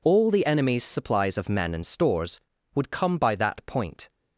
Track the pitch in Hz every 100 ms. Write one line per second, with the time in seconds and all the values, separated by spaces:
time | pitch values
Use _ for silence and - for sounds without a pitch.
0 | 160 196 226 202 147 151 135 123 - -
1 | - 107 98 95 95 101 85 85 - -
2 | 160 87 82 - _ _ _ 143 135 -
3 | 180 175 123 104 104 - - 139 87 -
4 | - _ _